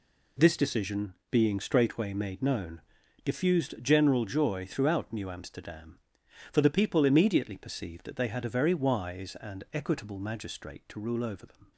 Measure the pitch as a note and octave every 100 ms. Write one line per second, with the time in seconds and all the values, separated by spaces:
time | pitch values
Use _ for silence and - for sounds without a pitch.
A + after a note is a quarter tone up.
0 | _ _ _ - E3+ - C#3 A2+ G2 G2+
1 | G#2 - _ A#2 A2 G2 - C3 A#2 -
2 | G2+ G2 G2+ F#2 C3 B2 E2+ E2 _ _
3 | _ _ - - F3+ F3+ C3+ - B2+ D3+
4 | D3 B2+ G#2 C3+ C#3 F#2+ F2+ - C3+ E3
5 | - A2 F#2+ F2 F2 - F2 D#2+ D#2+ -
6 | _ _ _ - - - C#3+ F#3+ G#3+ E3
7 | C#3 C#3+ G#3 E3+ A2+ G2 - - F2 E2+
8 | - - B2 B2 A2+ B2 D3+ F3 C3+ A#2
9 | F2+ F2+ F#2+ - A2 F#2+ - D3 C#3+ E3
10 | G#2+ G2 G2+ A2 F2 - D#2 C#2 _ G#2+
11 | G#2+ A#2 A#2 G2 - _ -